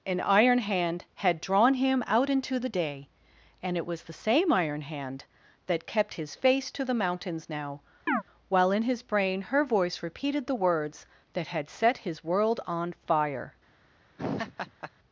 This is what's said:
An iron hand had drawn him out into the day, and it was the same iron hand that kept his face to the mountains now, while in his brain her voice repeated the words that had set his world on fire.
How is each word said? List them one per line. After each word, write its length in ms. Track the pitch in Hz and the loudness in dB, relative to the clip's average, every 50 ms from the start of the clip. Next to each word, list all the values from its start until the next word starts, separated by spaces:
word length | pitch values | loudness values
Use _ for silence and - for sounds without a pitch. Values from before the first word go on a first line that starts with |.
| _ | _
An 160 | 190 185 180 | -2 -2 -2
iron 380 | - - 196 202 233 254 247 | 2 4 4 6 6 6 4
hand 480 | 247 214 202 202 180 175 170 170 175 - _ _ | 2 0 -2 -2 0 0 -2 -2 -4 -8 _ _
had 240 | - - 185 170 160 | 0 0 0 0 0
drawn 360 | - - 190 196 220 262 269 | -2 0 4 4 4 4 4
him 280 | 254 262 269 262 254 - | 2 2 2 2 0 0
out 200 | - 214 233 269 | 2 2 2 2
into 300 | 285 277 269 254 - 262 | 2 0 0 0 -2 -4
the 120 | 254 226 | -4 -4
day, 420 | 254 - 185 165 147 143 139 143 _ _ _ _ _ _ _ _ _ _ _ | -2 -2 -2 -2 -2 -4 -8 -12 _ _ _ _ _ _ _ _ _ _ _
and 160 | - 185 175 | -6 -2 -2
it 80 | 175 - | -2 -2
was 200 | - 170 160 - | -4 -6 -8 -8
the 80 | - | -14
same 400 | 156 - - 214 226 302 392 359 | -14 -4 0 2 2 4 4 4
iron 300 | 240 190 165 151 147 147 | 2 2 2 0 -2 -6
hand 420 | 147 143 160 143 139 131 131 135 - _ _ _ _ _ _ _ _ | -6 -8 -8 -8 -6 -8 -8 -10 -12 _ _ _ _ _ _ _ _
that 200 | - 175 165 - | -2 -2 -2 -2
kept 260 | - - 220 208 - | -2 0 0 0 0
his 240 | - - 156 147 - | -2 -8 -8 -8 -8
face 340 | - - 262 262 269 262 - | 0 2 2 2 2 -2 -6
to 140 | - - 269 | -6 -4 -2
the 100 | 233 247 | -2 0
mountains 540 | 233 202 180 180 180 - 190 165 160 - - | 0 0 0 -2 -2 -4 -6 -6 -6 -6 -6
now, 320 | 156 147 147 143 143 151 _ _ _ _ _ - 262 226 - _ _ _ _ _ | -6 -6 -6 -8 -10 -12 _ _ _ _ _ -2 -2 -2 -4 _ _ _ _ _
while 220 | 190 185 185 185 | 2 4 4 4
in 120 | 196 214 | 2 2
his 200 | 226 247 254 233 | 0 0 -2 -4
brain 400 | - - 214 208 196 190 185 190 | -4 -2 0 2 2 2 0 -2
her 220 | 185 - 254 285 294 | -4 0 2 2 2
voice 380 | 247 240 196 180 180 - - | 4 2 2 2 2 -2 -6
repeated 440 | - 165 _ - - 285 277 294 247 | -8 -10 _ -4 -4 -2 -2 -2 -2
the 140 | - 269 220 | -2 -2 2
words 440 | 190 180 170 156 151 151 147 - - _ _ _ _ _ _ | 2 2 2 2 0 -4 -8 -12 -20 _ _ _ _ _ _
that 140 | 180 160 - | -6 -6 -4
had 200 | 170 165 147 - | -4 -6 -6 -6
set 400 | - - 226 233 262 - - 185 | -4 2 2 2 2 2 -6 -8
his 160 | 160 - - | -8 -6 -2
world 340 | 160 175 196 214 220 233 214 - | 0 2 2 2 2 0 -2 -4
on 280 | - 170 170 170 175 165 _ _ | -4 -4 -4 -4 -6 -8 _ _
fire. 500 | - 165 151 151 151 139 120 120 - _ _ _ _ _ _ _ _ _ _ _ _ _ - - - - - - - - - 175 - _ _ - - _ _ _ _ | 0 2 2 2 0 -2 -6 -8 -10 _ _ _ _ _ _ _ _ _ _ _ _ _ -8 -4 -4 -4 -4 -6 -8 -8 -12 -12 -12 _ _ -16 -16 _ _ _ _